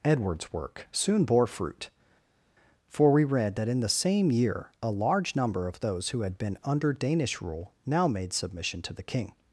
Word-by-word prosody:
Edward's 115 - +1
work - - -9
soon 195 -2 +3
bore 120 -1 +5
fruit, 105 - -7 1.0
for 150 -1 +6
we 150 +2 +6
read 120 -9 0
that 110 +1 -2
in 125 +1 +1
the 110 - -1
same 185 - +4
year 120 -4 0
a 115 - -2
large 130 - +1
number 105 -9 -1
of 90 - -9
those 95 -5 -2
who 120 - -3
had 95 -2 -5
been 100 -3 -4
under 145 +1 +1
Danish 135 -1 -1
rule 85 +2 -9
now 170 +6 +3
made 95 - -3
submission 90 0 -3
to - - -7
the - - -13
king. - - -5
120 Hz, 190 wpm, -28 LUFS, 95-145 Hz, 1.0 s, for